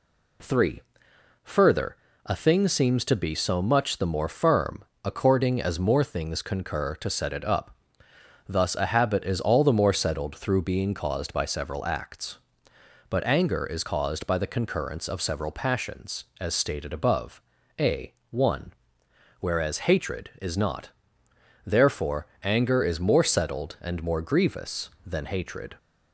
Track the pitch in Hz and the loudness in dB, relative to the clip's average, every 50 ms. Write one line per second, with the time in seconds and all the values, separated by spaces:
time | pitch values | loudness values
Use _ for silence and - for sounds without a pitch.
0 | _ _ _ _ _ _ _ _ - - 135 123 107 78 - - _ _ _ _ | _ _ _ _ _ _ _ _ -6 0 2 4 4 2 0 -6 _ _ _ _
1 | _ _ _ _ _ _ _ _ _ - - - - - 95 - 65 - - _ | _ _ _ _ _ _ _ _ _ 0 4 8 8 8 8 6 0 -4 -8 _
2 | _ _ _ _ _ - 101 - - 156 165 190 202 185 - - 135 123 127 123 | _ _ _ _ _ -4 -4 2 4 4 4 6 4 2 2 2 4 4 4 2
3 | - - 131 95 90 80 78 - - - 92 90 92 107 143 139 139 - - - | 2 2 0 0 2 -2 -2 -2 -2 0 0 0 2 4 2 2 2 0 -4 -2
4 | 95 87 80 78 78 78 - - - 165 147 95 71 - - - - _ _ _ | -2 0 0 -2 -2 -4 -4 2 2 4 4 4 2 -2 -8 -12 -18 _ _ _
5 | - 98 - - - 131 135 127 131 127 127 - - 90 85 80 92 104 123 143 | -8 -8 -6 2 4 4 6 6 4 2 0 0 0 -2 -2 0 2 2 4 2
6 | 139 - - 87 80 80 82 - - - 101 95 90 - - 76 73 69 80 - | 2 0 -2 -6 -4 -4 -6 -6 -4 -4 -4 -4 -4 -4 -4 -4 -4 -4 -6 -6
7 | - 95 - - 78 73 71 73 - 107 101 - - - - _ _ _ _ _ | -6 -6 -4 -4 -4 -4 -6 -6 -2 -2 -2 -2 -2 -8 -20 _ _ _ _ _
8 | - _ _ - - - - _ _ - 95 95 92 87 - - 95 90 104 - | -20 _ _ -20 -20 -20 -20 _ _ -2 2 2 2 2 0 -2 -2 2 2 2
9 | 123 110 101 95 - - 95 87 - 101 117 135 147 143 120 107 104 101 95 - | 2 2 0 0 0 0 -2 0 2 4 4 6 6 4 4 6 4 4 4 2
10 | - 85 80 76 71 76 - - - - 98 95 82 92 92 95 95 101 98 - | 0 -2 -2 -2 -4 -6 -8 -8 -2 0 0 2 2 0 0 0 0 0 -2 -2
11 | - 73 69 69 73 - - 73 71 - - - - 87 78 71 - 82 82 65 | -2 -4 -2 -4 -4 -4 -2 -2 -2 -2 -2 -4 -4 -4 -6 -6 -4 -4 -4 -4
12 | - - - - - - - - _ _ _ _ _ - _ - - - - - | -6 -12 -14 -14 -14 -14 -14 -18 _ _ _ _ _ -20 _ -20 -20 -20 -20 -20
13 | _ _ - 92 - - 135 165 185 139 98 73 71 - - 82 - - - 76 | _ _ -2 -2 0 2 2 2 2 0 -2 -2 -4 -4 -6 -6 -4 -4 -2 -2
14 | 69 71 78 - - - 92 90 98 - - 120 117 - - 80 71 67 80 85 | -2 -2 -4 -4 -2 -2 0 0 -2 -2 -2 -4 -4 -2 -4 -6 -4 -4 -6 -8
15 | - - 95 92 - - 87 76 78 76 - - - 131 127 120 - - 71 67 | -6 -6 -6 -4 -4 -4 -4 -4 -6 -8 -6 -4 -2 -2 -2 -2 -4 -8 -10 -14
16 | - - - - - _ _ - 92 85 - - - - 76 73 73 71 - 78 | -14 -12 -14 -14 -14 _ _ -8 -6 -4 -4 -4 -4 -4 -4 -6 -6 -8 -6 -2
17 | - - 82 64 58 60 - - _ _ _ _ _ _ _ - 151 117 73 67 | 0 0 0 0 -2 -8 -16 -20 _ _ _ _ _ _ _ -2 0 0 0 -2
18 | - - _ _ _ _ - 117 135 113 73 67 - - - _ _ _ _ _ | -6 -14 _ _ _ _ -2 0 0 0 0 -2 -10 -16 -20 _ _ _ _ _
19 | _ _ _ _ _ _ _ _ - 90 85 82 80 78 73 - - - 185 190 | _ _ _ _ _ _ _ _ -4 -2 0 0 0 -2 -4 -2 2 2 2 2
20 | - - 64 57 - - _ - - 90 85 98 107 98 64 - - - _ _ | 2 -6 -10 -10 -12 -16 _ -8 -6 -4 -2 0 -2 -2 -2 -6 -12 -18 _ _
21 | _ _ _ _ _ _ _ _ _ _ _ _ _ 104 90 117 135 139 - - | _ _ _ _ _ _ _ _ _ _ _ _ _ 0 4 6 6 4 4 0
22 | 90 73 71 76 - _ _ _ - 98 104 117 123 120 127 127 87 87 85 82 | -4 -2 -2 -4 -6 _ _ _ -2 0 2 2 2 2 2 2 2 0 -2 0
23 | 90 98 120 160 156 - - - 82 76 69 69 73 - - - - 87 87 82 | 2 4 4 4 4 4 2 0 0 0 -4 -6 -8 -8 -12 -10 -6 -6 -6 -4
24 | 80 85 82 80 80 - 143 170 196 - - - - - - - - - - _ | -2 -2 -2 -2 -2 0 0 2 2 0 -2 -6 -10 -10 -10 -10 -12 -12 -18 _
25 | - 87 85 78 76 - 101 92 85 - - - - - - - _ _ _ _ | -10 -6 -6 -6 -4 -4 -6 -6 -6 -6 -10 -12 -12 -12 -14 -18 _ _ _ _
26 | _ _ | _ _